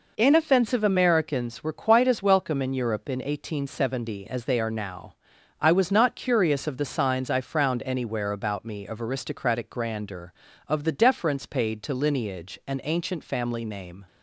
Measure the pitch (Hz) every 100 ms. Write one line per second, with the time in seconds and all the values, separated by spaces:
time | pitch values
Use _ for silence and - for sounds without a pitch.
0 | _ - 247 320 - 262 233 240 208 190
1 | 180 165 156 131 120 - 156 - - 226
2 | 254 233 196 190 - 139 131 131 120 107
3 | - 131 135 147 - 151 139 - 135 127
4 | 113 101 92 123 117 123 113 110 101 90
5 | 90 _ _ _ _ _ 151 180 180 196
6 | 240 - - 233 175 139 - 131 143 -
7 | 135 131 131 131 - 156 139 123 131 127
8 | 117 110 104 101 104 104 117 104 98 110
9 | 117 131 - 147 127 117 - 123 117 110
10 | 104 92 87 _ - - - 151 151 147
11 | 233 - 160 139 - 139 113 110 - 127
12 | 147 143 107 92 85 - - 135 - 170
13 | - 175 - 127 120 117 113 101 90 90
14 | 95 _